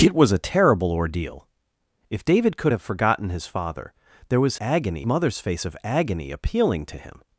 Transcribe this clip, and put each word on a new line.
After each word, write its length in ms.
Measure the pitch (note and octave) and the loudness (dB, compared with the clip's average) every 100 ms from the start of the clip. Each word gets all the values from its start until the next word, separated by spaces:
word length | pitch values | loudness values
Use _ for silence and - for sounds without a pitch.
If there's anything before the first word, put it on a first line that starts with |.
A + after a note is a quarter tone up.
It 140 | F3 | 4
was 160 | E3 B2+ | 6 6
a 80 | F#2+ | 4
terrible 520 | - F3+ F#3 G2 F2 | 0 4 4 4 2
ordeal. 560 | E2+ E2 E2+ D2 C#2 _ _ _ _ _ _ _ | 0 -2 -2 -6 -10 _ _ _ _ _ _ _
If 160 | G#2+ | -6
David 320 | - G3 A#3 - | 2 2 2 0
could 160 | D#3 | -2
have 100 | A#2+ | -2
forgotten 500 | - F#2+ A2 - G2+ | -4 0 0 0 -2
his 160 | F2 - | -6 -6
father, 460 | F#2+ E2+ D#2 - _ _ - - | -6 -6 -8 -14 _ _ -20 -2
there 100 | B2+ | 2
was 200 | C3+ - | 2 -2
agony 480 | A2+ E3 A2 E2 | -2 0 0 -4
mother's 360 | A2 D3+ D#3+ - | -2 0 0 -2
face 260 | G#2 F2 F2 | -6 -4 -6
of 100 | C#2+ | -8
agony 480 | G#2+ C#3+ D#3 E2+ C#2 | -4 -2 -2 -4 -6
appealing 560 | C#2 - A3+ G#3+ F2 D2+ | -6 -4 0 0 0 -6
to 120 | C2+ | -14
him. 240 | - - _ | -16 -20 _